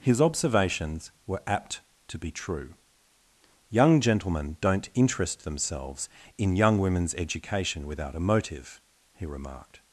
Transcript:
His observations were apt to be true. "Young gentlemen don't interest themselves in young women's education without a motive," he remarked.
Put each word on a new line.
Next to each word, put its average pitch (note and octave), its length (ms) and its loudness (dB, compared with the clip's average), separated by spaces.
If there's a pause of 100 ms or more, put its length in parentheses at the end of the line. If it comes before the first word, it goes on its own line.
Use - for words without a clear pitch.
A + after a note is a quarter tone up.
His A#2+ 160 4
observations G2+ 920 0 (160)
were F#2+ 180 -6
apt - 360 -4 (260)
to - 100 -12
be D#2+ 140 -8
true. D2 420 -8 (960)
"Young C#3+ 320 6
gentlemen F2+ 580 0
don't F#2+ 360 0
interest B2 480 0
themselves C#2 680 -8 (300)
in F#2+ 160 2
young G#2+ 240 4
women's F2+ 340 2
education F2 720 -6
without D2 300 -8
a E2 40 -6
motive," F2+ 640 -2 (320)
he F2+ 140 -10
remarked. C#2 540 -12 (120)